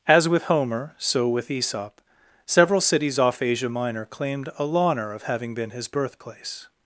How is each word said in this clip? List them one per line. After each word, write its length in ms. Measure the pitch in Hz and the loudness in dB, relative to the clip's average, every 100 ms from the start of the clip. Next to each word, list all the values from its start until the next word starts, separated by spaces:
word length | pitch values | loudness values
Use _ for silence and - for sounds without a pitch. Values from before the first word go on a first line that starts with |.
| - | 8
As 200 | 165 165 | 6 6
with 160 | 170 | 0
Homer, 520 | - 160 127 113 151 - | 2 0 0 -4 -8 -8
so 300 | - 127 120 | -2 0 0
with 240 | 120 117 | 0 -4
Aesop, 500 | 135 120 110 104 _ _ _ _ _ | -4 -4 -6 -8 _ _ _ _ _
several 360 | - - 170 196 | 2 4 6 4
cities 380 | - 156 147 131 | 2 2 0 2
off 220 | 127 - | 2 2
Asia 280 | 123 120 123 | -2 0 -2
Minor 360 | 120 123 110 | -4 -4 -4
claimed 440 | 110 - 139 139 135 - | -10 -8 -6 -6 -10 -6
a 80 | |
honor 480 | 147 170 180 135 107 | -2 2 2 0 -4
of 100 | 107 | -8
having 300 | - 120 117 | -6 -4 -4
been 160 | 113 113 | -6 -8
his 180 | 120 113 | -8 -6
birthplace. 800 | 143 135 - 120 110 - - - _ | -4 -4 -8 -18 -14 -14 -14 -18 _